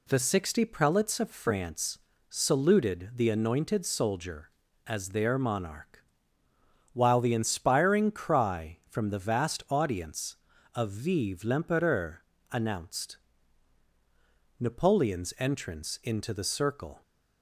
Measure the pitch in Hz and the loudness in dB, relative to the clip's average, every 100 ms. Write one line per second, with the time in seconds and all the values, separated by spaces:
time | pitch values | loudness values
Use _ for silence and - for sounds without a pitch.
0 | - 135 - 190 190 - 226 - 147 190 | 0 0 2 0 0 0 0 2 2 2
1 | 214 - 226 - - 98 87 78 - - | 0 -4 -6 -4 -2 -2 -4 -6 -8 -8
2 | _ _ _ - - 139 147 208 113 87 | _ _ _ -6 0 2 6 4 4 -4
3 | 95 120 113 107 113 127 160 208 175 - | -8 0 2 2 0 0 0 -2 -2 -2
4 | 117 95 87 78 73 _ _ _ - 107 | -2 -2 -8 -12 -16 _ _ _ -8 -6
5 | 92 104 110 131 123 101 85 76 - - | -4 -2 0 0 0 -2 -6 -12 -20 -20
6 | _ _ _ _ _ _ _ _ _ 120 | _ _ _ _ _ _ _ _ _ 2
7 | 120 123 120 113 110 - 143 131 180 208 | 6 6 4 2 0 0 2 4 4 4
8 | 214 - - 147 107 87 80 82 _ - | 0 -2 0 2 2 -2 -8 -16 _ -4
9 | 104 101 95 113 160 - - 139 156 98 | -2 -2 0 0 0 -4 -2 -2 0 -4
10 | 80 - - - _ _ _ - 110 98 | -6 -10 -12 -12 _ _ _ -4 -4 -2
11 | 147 180 101 90 110 135 165 165 170 117 | 0 0 0 -2 0 0 2 2 2 0
12 | 82 80 _ _ _ 123 110 95 82 - | -2 -10 _ _ _ -2 -2 -4 -8 -10
13 | - - _ _ _ _ _ _ _ _ | -10 -16 _ _ _ _ _ _ _ _
14 | _ _ _ _ _ _ 120 - 175 214 | _ _ _ _ _ _ -4 2 4 4
15 | 120 90 90 - 131 139 - 80 78 - | 2 0 -8 -4 -2 -2 -6 -10 -10 -8
16 | - 110 - 101 95 - 143 - 80 69 | -4 -4 -4 -6 -4 -2 -2 -2 -14 -16
17 | _ _ _ _ | _ _ _ _